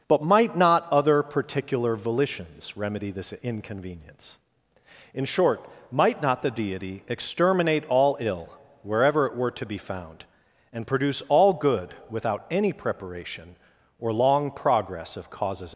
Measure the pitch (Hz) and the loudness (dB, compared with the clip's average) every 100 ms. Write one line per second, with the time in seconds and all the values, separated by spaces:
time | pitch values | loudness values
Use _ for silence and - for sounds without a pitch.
0 | _ 208 151 208 233 202 175 170 - 143 | _ 2 6 4 4 4 4 4 4 2
1 | 143 147 147 143 131 139 - 127 120 110 | 4 2 2 -4 -2 -6 -2 -2 0 -2
2 | 110 120 143 - 87 73 - 98 104 104 | -2 0 -2 -4 -14 -16 -16 -6 -6 -4
3 | 101 95 92 - 123 110 101 98 92 85 | -6 -8 -10 -8 -6 -8 -8 -12 -10 -14
4 | 76 - - - _ _ _ _ _ - | -18 -20 -20 -20 _ _ _ _ _ -20
5 | - - 135 - 170 113 - - - 127 | -12 -6 -4 4 4 2 -6 -20 -6 2
6 | 196 247 143 127 139 113 104 95 95 95 | 2 2 -2 0 -2 -2 -4 -4 -8 -10
7 | - 117 - - 180 185 165 156 151 127 | -8 -8 -6 0 2 4 2 0 2 4
8 | 139 139 113 87 82 - - _ 101 110 | 4 2 -4 -4 -10 -20 -20 _ -4 2
9 | 135 151 131 117 123 - 110 101 - 92 | 4 4 0 0 -4 -4 -8 -8 -8 -10
10 | 82 80 - _ _ _ _ 117 113 131 | -10 -20 -20 _ _ _ _ -12 -4 0
11 | 139 135 - 147 196 160 147 110 90 - | 0 -2 2 4 6 4 0 0 -4 -16
12 | - 110 113 104 - 180 208 - 117 101 | -10 -4 -4 -4 -4 -2 -2 -2 -6 -6
13 | 92 87 82 - 85 87 _ _ _ _ | -8 -12 -12 -14 -16 -20 _ _ _ _
14 | 117 110 131 143 143 - 143 117 95 87 | -4 2 2 2 -2 -2 2 2 0 -10
15 | 82 98 - - 98 92 90 | -10 -14 -14 -6 -6 -6 -12